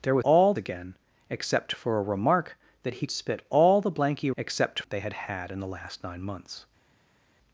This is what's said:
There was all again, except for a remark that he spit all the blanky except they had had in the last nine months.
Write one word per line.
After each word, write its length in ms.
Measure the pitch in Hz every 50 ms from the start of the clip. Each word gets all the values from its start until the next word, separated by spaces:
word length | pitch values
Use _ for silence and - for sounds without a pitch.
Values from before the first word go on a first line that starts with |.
| -
There 120 | 131 135
was 100 | 131 120
all 300 | 135 156 170 190 202 202
again, 400 | 123 95 - 90 87 90 92 92 _ _ _ _ _ _ _
except 460 | 123 - - - - - - - -
for 240 | - - 123 110 107
a 40 |
remark 540 | 98 104 101 98 104 139 175 180 160 - - _ _ _ _ _
that 120 | _ 127 -
he 120 | - 151 -
spit 360 | - - - - 113 - _ _
all 300 | - 147 165 180 196 202
the 100 | 190 208
blanky 400 | 156 151 143 143 147 - - 135 127
except 460 | - 113 - - - 131 - - - - _
they 100 | 107 101
had 140 | 95 107 95
had 360 | - - - 101 92 90 90
in 100 | 95 98
the 80 | 98 95
last 360 | 95 87 85 92 - - -
nine 180 | 92 87 90
months. 440 | 92 101 98 87 - - - - - _ _ _ _ _ _ _ _ _ _ _ _ _ _ _ _ _